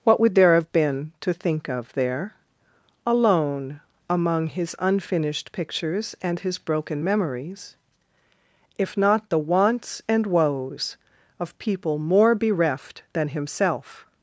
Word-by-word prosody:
What 225 -1 +6
would 225 -3 +4
there 185 -3 +8
have 165 -1 +1
been 150 -2 0
to 180 -2 -1
think 165 -3 -3
of 125 -2 -5
there, 130 - -2 0.7
alone 150 - +2 0.3
among 170 -2 +1
his 170 +1 -5
unfinished 180 -5 -1
pictures 180 +3 -4
and 175 -1 -2
his 185 -2 -3
broken 155 -1 -3
memories, 185 -2 -3 1.0
if 200 0 -3
not 210 +2 +3
the 160 - +2
wants 195 +9 +1
and 225 -1 +2
woes 145 -6 0 0.4
of 175 -1 -7
people 180 -8 -2
more 200 +9 +5
bereft 170 - -1
than 155 -3 -1
himself 145 0 -3
170 Hz, 125 wpm, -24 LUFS, 150-200 Hz, 1.0 s, there